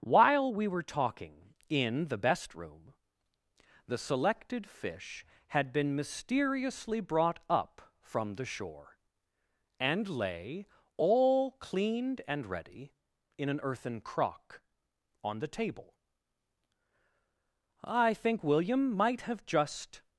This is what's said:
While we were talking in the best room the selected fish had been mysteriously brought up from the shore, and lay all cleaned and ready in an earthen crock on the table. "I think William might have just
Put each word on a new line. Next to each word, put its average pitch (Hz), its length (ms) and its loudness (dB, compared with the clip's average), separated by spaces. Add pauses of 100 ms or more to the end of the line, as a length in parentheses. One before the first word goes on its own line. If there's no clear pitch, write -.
While 262 480 6
we 214 160 -2
were 180 140 -2
talking 92 720 -4 (160)
in 135 360 2
the 127 120 -2
best 127 380 2
room 80 400 -14 (880)
the 120 140 -4
selected 202 680 0
fish - 580 -10 (260)
had 135 220 0
been 143 240 0
mysteriously 254 1040 -2
brought 165 460 0
up - 540 -2
from 104 320 -4
the 127 120 -6
shore, 78 520 -10 (800)
and 165 280 2
lay 113 580 -4 (320)
all 262 540 4
cleaned 233 760 -4
and 147 200 -4
ready 92 460 -10 (440)
in 139 100 -2
an 143 140 -2
earthen 123 380 -4
crock - 640 -4 (600)
on 104 180 -4
the 147 120 -6
table. 175 460 -6 (1900)
"I 226 300 4
think - 300 0
William 196 520 2
might 233 320 2
have 233 160 -4
just - 580 0 (180)